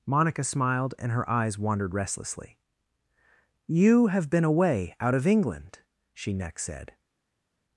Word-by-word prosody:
Monica 150 +3 +1
smiled, 130 -1 -1
and 125 - -5
her 120 +1 -2
eyes 110 -3 -1
wandered 100 -3 -3
restlessly. 100 0 -6 1.1
"You 220 +9 +6
have 190 -7 -1
been 170 +1 +2
away, 155 - +1
out 125 +2 +1
of 135 +5 +1
England?" 105 - 0 0.3
she 105 - -7
next 95 -4 -7
said. - - -9
130 Hz, 130 wpm, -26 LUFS, 105-165 Hz, 1.1 s, You